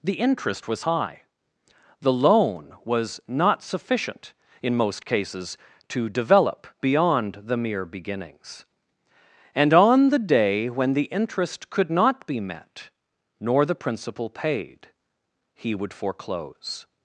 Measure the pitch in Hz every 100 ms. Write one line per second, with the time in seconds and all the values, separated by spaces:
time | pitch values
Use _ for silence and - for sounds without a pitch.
0 | 165 190 247 262 120 95 - 113 160 165
1 | 98 71 _ _ _ _ _ _ _ _
2 | 135 127 143 220 143 85 73 85 110 117
3 | 113 - - 131 180 185 - 180 - 254
4 | - - - _ _ _ 123 120 107 95
5 | - 113 95 95 90 - - _ _ 131
6 | 113 104 117 196 123 - - _ 135 143
7 | 175 139 107 98 107 120 117 101 90 95
8 | 85 98 82 - - - _ _ _ _
9 | _ _ _ _ _ - 147 165 214 262
10 | 277 285 202 127 104 101 120 123 131 135
11 | 143 190 220 - 180 - - - 170 170
12 | 233 254 - 127 95 82 - - - _
13 | _ _ _ _ 110 131 147 175 135 110
14 | - 107 113 - 156 127 69 65 - _
15 | _ _ _ _ _ _ 120 101 98 -
16 | 101 - - 90 73 - - - - _